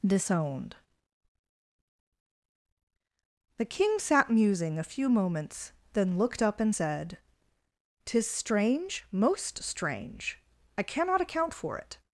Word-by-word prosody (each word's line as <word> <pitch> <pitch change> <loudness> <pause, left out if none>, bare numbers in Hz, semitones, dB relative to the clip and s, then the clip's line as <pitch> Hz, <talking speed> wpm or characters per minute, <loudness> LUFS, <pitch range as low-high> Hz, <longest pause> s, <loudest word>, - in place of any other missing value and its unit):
Disowned. 185 -8 0 2.8
The 230 - 0
King 420 - +1
sat 285 - +4
musing 195 -8 +3
a - - -2
few 270 - -3
moments, 180 -10 0 0.2
then 185 -4 +1
looked 235 +4 0
up 215 -1 +2
and 220 -2 +2
said 170 -2 -2 0.9
"'Tis 230 -1 +1
strange 245 - 0
most 240 - +1
strange. - - -5 0.4
I - - +1
cannot 370 +4 +1
account 325 -2 -1
for - - -7
it." - - -14
220 Hz, 110 wpm, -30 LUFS, 185-280 Hz, 2.8 s, sat